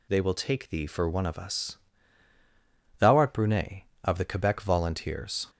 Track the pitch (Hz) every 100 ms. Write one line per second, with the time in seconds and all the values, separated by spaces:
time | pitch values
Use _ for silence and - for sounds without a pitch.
0 | _ 98 95 92 - 135 - 82 76 -
1 | 85 90 90 82 92 - - - _ _
2 | _ _ _ _ _ _ _ _ _ -
3 | 104 143 143 - 107 107 - 95 - _
4 | - 90 92 92 101 104 98 87 85 80
5 | - 73 - - -